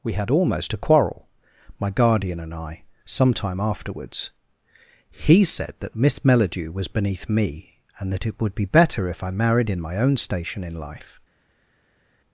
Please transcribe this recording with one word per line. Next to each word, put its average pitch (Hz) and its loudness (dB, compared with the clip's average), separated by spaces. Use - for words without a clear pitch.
We 113 -2
had 101 -2
almost 151 0
a 107 -4
quarrel, - 2
my 101 -2
guardian 98 2
and 82 -8
I, 80 -10
some 131 2
time 92 -4
afterwards. 98 -6
He 190 6
said - -2
that - -10
Miss 127 2
Melladew 98 2
was 95 -4
beneath 98 -4
me, 104 -4
and 95 -4
that 95 -4
it 107 -4
would - -2
be 101 0
better 113 2
if - -8
I 92 -6
married 113 2
in 90 -2
my 82 -6
own 135 2
station 92 -4
in 85 -8
life. 76 -12